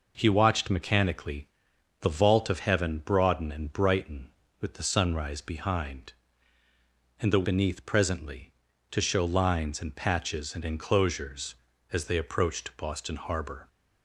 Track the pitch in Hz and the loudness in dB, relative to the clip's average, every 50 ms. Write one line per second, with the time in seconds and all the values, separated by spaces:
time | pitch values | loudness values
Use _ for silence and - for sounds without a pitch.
0 | _ _ _ - - 110 98 101 110 110 110 - - - 98 87 - - 107 101 | _ _ _ 2 4 4 6 8 6 6 4 2 0 0 -2 -2 0 2 2 4
1 | 101 90 80 - - - 71 71 71 _ _ _ _ _ _ _ _ _ _ _ | 4 2 0 -4 -8 -8 -10 -10 -12 _ _ _ _ _ _ _ _ _ _ _
2 | - 92 78 78 101 104 110 110 107 - 92 - - 101 95 85 87 82 80 76 | -2 -2 2 6 6 6 6 6 4 0 -4 -2 0 0 0 2 2 -2 -2 -4
3 | - - 101 95 92 92 87 - 78 78 76 78 78 76 - - 98 95 95 95 | -2 0 2 4 4 4 2 0 -2 -6 -4 -6 -8 -6 -2 0 2 2 2 2
4 | - - 78 67 65 - _ _ _ _ _ _ - - - - 82 - - 107 | 0 -6 -12 -12 -12 -16 _ _ _ _ _ _ -8 -8 -8 -6 -6 0 0 2
5 | 92 87 82 80 76 73 73 73 - - 87 78 - 98 92 85 76 71 67 65 | 2 2 0 -2 -4 -4 -8 -8 -8 -10 -10 -6 -4 -4 -2 -2 -4 -6 -10 -12
6 | - - - _ _ _ _ _ _ _ _ _ _ _ _ _ _ _ _ _ | -16 -20 -20 _ _ _ _ _ _ _ _ _ _ _ _ _ _ _ _ _
7 | _ _ _ _ - 98 92 98 90 95 92 95 98 92 87 - - - - 107 | _ _ _ _ 0 2 2 4 2 2 0 2 0 0 -2 -6 -8 0 2 2
8 | 98 87 92 76 76 76 71 67 - - _ _ _ _ _ _ _ _ - 107 | 2 2 0 -4 -6 -12 -12 -14 -16 -20 _ _ _ _ _ _ _ _ -4 -2
9 | 95 - - 98 87 85 87 92 92 92 90 82 80 76 73 - 85 78 - - | -2 0 0 0 0 2 2 2 2 2 2 0 -2 -4 -6 -6 -8 -10 -10 -4
10 | - 104 90 82 - - - 76 73 - - 90 80 80 80 78 - - 110 98 | -2 0 0 0 -2 -6 -8 -8 -8 -8 -8 -6 -6 -4 -6 -6 0 2 4 4
11 | 95 90 80 - 71 67 69 - - - - _ _ _ _ _ _ _ - 87 | 4 2 0 -4 -8 -10 -10 -12 -12 -12 -14 _ _ _ _ _ _ _ -6 -6
12 | - - 90 82 80 - - - 92 82 - - - - - - 82 76 76 - | -4 -2 -2 -2 -2 -2 0 0 0 0 0 -6 -12 -12 -12 -8 -8 -8 -8 -8
13 | - - 82 78 - - 85 80 78 - 71 71 - _ _ _ _ _ _ _ | -8 -8 -8 -8 -4 -4 -4 -4 -4 -6 -10 -14 -16 _ _ _ _ _ _ _